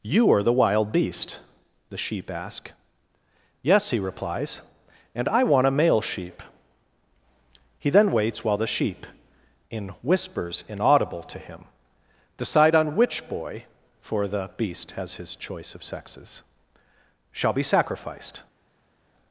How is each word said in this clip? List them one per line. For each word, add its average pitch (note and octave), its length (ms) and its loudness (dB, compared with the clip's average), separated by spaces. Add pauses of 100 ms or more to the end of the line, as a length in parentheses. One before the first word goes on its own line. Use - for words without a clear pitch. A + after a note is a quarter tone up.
"You F3 280 4
are G#2 100 8
the A#2 180 4
wild G#2+ 320 4
beast?" - 500 -2 (500)
the G2 60 -10
sheep F#2+ 340 -6
ask. F2 400 -8 (880)
"Yes," F#3+ 300 2
he A#2 80 0
replies, F#2+ 640 -4 (500)
"and B2 160 -2
I A3+ 140 2
want C#3 240 4
a C3+ 40 4
male C#3 300 4
sheep." - 400 -8 (1400)
He C#3+ 140 0
then G3 200 6
waits A2+ 320 2
while G#2+ 140 2
the G#2+ 80 0
sheep, A2 400 -4 (640)
in G#2 200 -6 (120)
whispers A2+ 680 -4
inaudible G#2 580 2
to - 120 -14
him, - 280 -14 (680)
decide D#3 380 4
on D#3 220 2
which A#3+ 340 0
boy F2 360 -8 (340)
(for G2+ 280 -2
the F#2+ 300 -4
beast F#2+ 360 -6
has F#2 240 -8
his F2 180 -12
choice - 400 -12
of - 80 -12
sexes) - 580 -12 (880)
shall A2+ 220 0
be B2 80 0
sacrificed. - 800 -2 (880)